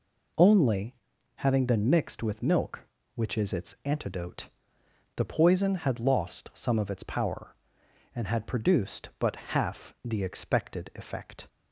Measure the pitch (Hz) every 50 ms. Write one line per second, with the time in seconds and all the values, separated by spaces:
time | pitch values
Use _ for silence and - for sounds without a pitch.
0 | _ _ _ _ _ _ _ - 170 208 214 202 147 120 104 95 101 120 _ _
1 | _ _ _ _ _ _ _ - - 139 131 135 131 120 120 104 104 120 165 165
2 | - - - - 117 110 107 - 123 127 - 135 80 - - - - _ _ _
3 | _ _ _ - 113 - - 110 107 95 - 90 - - - _ _ 135 147 147
4 | - 98 87 90 87 87 - - - - _ _ _ _ _ _ _ _ _ _
5 | _ _ _ - 110 - - - 165 175 185 180 196 196 196 170 - 139 123 117
6 | 117 131 135 104 85 - - - - - _ - - 127 113 110 101 95 98 -
7 | - - - 123 113 95 - - - - _ _ _ _ _ _ _ _ _ _
8 | _ _ _ 123 113 85 - 113 104 - - 117 117 180 190 127 95 - - -
9 | - - _ _ 120 107 - - - - - 147 113 87 90 - - - - _
10 | - 120 113 104 95 90 - - - _ - 120 - - - 92 85 - _ -
11 | - - - 92 87 - - - - _ _ _ _ _